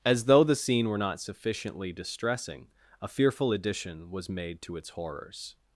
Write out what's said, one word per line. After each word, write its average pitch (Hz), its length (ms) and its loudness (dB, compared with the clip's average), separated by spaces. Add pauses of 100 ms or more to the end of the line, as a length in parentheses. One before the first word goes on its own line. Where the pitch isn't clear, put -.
As 123 220 2
though 139 180 10
the 151 120 4
scene 120 340 2
were 104 80 0
not 98 240 -2
sufficiently 95 720 -6
distressing, 90 720 -6 (340)
a 104 60 -8
fearful 135 440 2
addition 92 580 -4
was 92 200 -8
made 85 340 -6
to - 120 -10
its 80 140 -10
horrors. - 680 -10 (200)